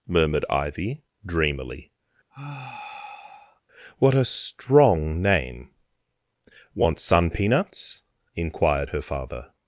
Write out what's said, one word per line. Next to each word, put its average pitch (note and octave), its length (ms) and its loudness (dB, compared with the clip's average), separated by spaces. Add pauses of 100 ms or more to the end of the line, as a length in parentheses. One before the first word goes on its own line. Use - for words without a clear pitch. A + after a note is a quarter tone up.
murmured D#2+ 420 2
Ivy, E2+ 540 -4 (200)
dreamily. D2 680 -4 (2000)
"What C3 140 4
a C3 120 2
strong F2 960 2
name!" B1+ 480 0 (1040)
"Want D#2+ 260 2
sun E2+ 300 4
peanuts?" - 720 -2 (340)
inquired D#2 540 0
her D2 140 -6
father. B1+ 500 -8 (180)